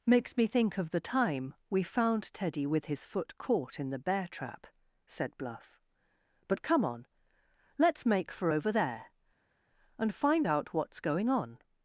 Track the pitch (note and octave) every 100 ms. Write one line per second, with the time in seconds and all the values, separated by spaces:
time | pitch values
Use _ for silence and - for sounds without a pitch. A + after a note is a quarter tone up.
0 | - B3 - - A3+ B3 A3+ - E3 F3
1 | - C4 A3+ C#3 C3 - _ F#3+ F3+ -
2 | A3+ A3 - - F3+ D3 C#3+ D#3 D3+ D3
3 | - G3 - - - G#3 B2+ - C3+ C3
4 | F3+ G3 F3+ - B2 - - _ _ _
5 | _ - C3 - B2+ A2+ - _ _ _
6 | _ _ _ _ - - - D#4+ D#3 A#2+
7 | - _ _ _ _ _ _ - E4 -
8 | A#3+ G3 - - E3+ D#3 F#3+ G#3+ D3 A#2
9 | - _ _ _ _ _ _ _ _ -
10 | A3 - C#4+ E4 F#3+ D3 - D#3+ - -
11 | E3 D#3 A3+ C4 A#2 A#2 _ _